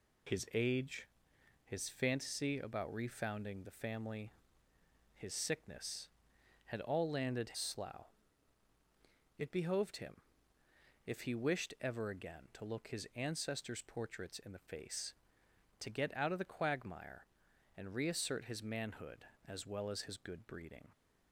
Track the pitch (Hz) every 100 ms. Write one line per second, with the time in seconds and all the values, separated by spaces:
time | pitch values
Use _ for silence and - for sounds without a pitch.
0 | _ _ - 92 - 113 120 127 135 -
1 | - _ _ - - - - 98 - -
2 | 131 135 - - 143 139 110 113 95 110
3 | 120 - 110 104 104 98 98 - 113 113
4 | 110 107 107 - _ _ _ _ - -
5 | - - 98 - - 156 - 76 - -
6 | - _ _ - - - - 110 - 151
7 | 165 147 131 123 113 - - - 95 -
8 | - - _ _ _ _ _ _ _ _
9 | - _ _ - 147 185 170 190 208 -
10 | 73 - _ _ _ _ _ - - _
11 | - 120 - 117 127 180 - - 131 117
12 | 107 95 90 82 65 - 107 113 - 110
13 | - 120 139 160 - 143 - 117 - -
14 | 113 - 90 - - 90 - 78 - -
15 | - - _ _ _ _ _ _ - 110
16 | 147 - 147 180 185 - 156 139 107 78
17 | 71 67 - _ _ - _ - 98 107
18 | 156 165 - 127 127 107 110 113 110 98
19 | 78 58 - - - 98 98 101 104 101
20 | - 95 95 87 - 87 82 71 - -
21 | _ _ _